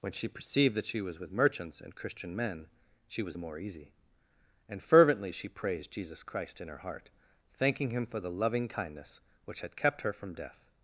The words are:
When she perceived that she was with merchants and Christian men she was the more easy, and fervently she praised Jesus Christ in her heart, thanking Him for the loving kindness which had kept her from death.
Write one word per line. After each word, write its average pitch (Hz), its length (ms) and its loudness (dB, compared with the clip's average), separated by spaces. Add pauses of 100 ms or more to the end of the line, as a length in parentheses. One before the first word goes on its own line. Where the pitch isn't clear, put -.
When 101 100 -4
she - 160 -4
perceived 131 480 2
that 104 100 0
she 110 160 -4
was 87 180 -6
with 87 120 -10
merchants 95 480 2
and - 160 -14
Christian 90 400 -8
men 92 320 -4 (400)
she - 140 -6
was 87 140 -4
the 80 80 -8
more 80 200 -8
easy, 85 340 -10 (760)
and 98 140 -8
fervently 143 500 8
she - 180 -8
praised 87 420 -4
Jesus 80 320 -8
Christ - 380 -8
in 87 80 -8
her 73 100 -10
heart, 85 320 -10 (420)
thanking 135 380 2
Him 120 160 -2
for - 120 -6
the 90 120 -4
loving 113 360 2
kindness 76 540 -8 (240)
which - 160 -10
had - 160 -10
kept - 260 2
her 104 100 0
from 95 220 -10
death. - 360 -12 (140)